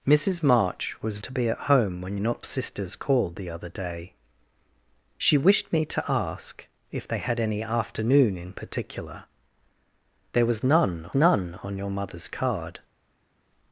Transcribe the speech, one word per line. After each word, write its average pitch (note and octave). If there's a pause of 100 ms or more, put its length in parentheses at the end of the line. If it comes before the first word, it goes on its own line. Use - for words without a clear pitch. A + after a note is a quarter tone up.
"Missus E3
March A#2+
was G#2
to -
be B2
at -
home G2+
when G2
not A2
sisters -
called G2+
the F#2
other E2
day. E2+ (1040)
She -
wished E3+
me D#3
to -
ask G2 (240)
if -
they A2+
had A#2+
any A2
afternoon A2
in F2+
particular. F2+ (1040)
There A#2+
was A2+
none A2
none A#2+
on G2+
your G2
mother's G2
card." F2 (920)